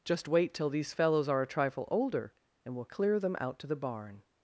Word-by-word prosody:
Just 170 -2 -1
wait 170 +3 +4
till 150 -3 -1
these 150 0 -3
fellows 155 -3 +4
are 135 -1 +3
a - - -5
trifle 135 -1 -1
older, 255 +3 0 0.3
and 125 0 -8
we'll 120 -1 -7
clear 205 - +1
them 185 -2 -1
out 130 +1 -5
to 145 - -11
the 155 - -1
barn." 105 -7 -8
145 Hz, 230 wpm, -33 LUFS, 130-170 Hz, 0.3 s, wait